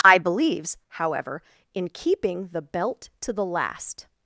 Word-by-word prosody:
"'I 190 -1 +14
believes, 175 - +1
however, 160 -2 -2 0.3
in 180 -2 -3
keeping 190 - 0
the 170 -1 -3
belt 175 - -3
to 245 - -2
the 205 -2 0
last. 175 -2 -3
180 Hz, 140 wpm, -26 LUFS, 165-195 Hz, 0.3 s, I